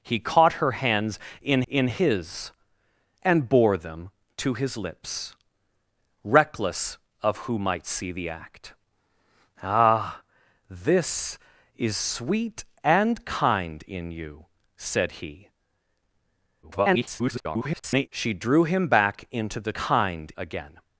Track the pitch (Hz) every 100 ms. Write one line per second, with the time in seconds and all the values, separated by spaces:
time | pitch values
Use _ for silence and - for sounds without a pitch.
0 | - 117 - 170 165 - 147 110 127 107
1 | 107 98 - - - 135 123 139 127 117
2 | 175 101 80 - - _ _ _ _ _
3 | _ _ 185 170 117 131 110 95 80 80
4 | 90 _ _ - 135 117 135 117 92 -
5 | - - - - _ _ _ _ _ _
6 | _ _ 104 135 151 - 95 - - -
7 | _ _ 107 104 - 113 98 90 - -
8 | 95 87 85 80 80 - - - _ _
9 | _ _ _ _ _ _ 95 107 113 110
10 | 98 - _ _ _ _ _ 92 90 180
11 | - - - - _ _ _ - 117 101
12 | - - 120 214 233 - - _ 143 180
13 | 214 233 - - 139 104 85 78 - 92
14 | 85 82 78 73 - _ _ _ - 113
15 | 87 - 80 73 - _ _ _ _ _
16 | _ _ _ _ _ _ 78 85 101 95
17 | 117 - 120 113 - 90 135 - - 131
18 | 131 - 120 92 113 151 160 190 170 117
19 | 101 - - 120 107 117 107 - - 131
20 | 101 82 78 - 90 92 71 80 _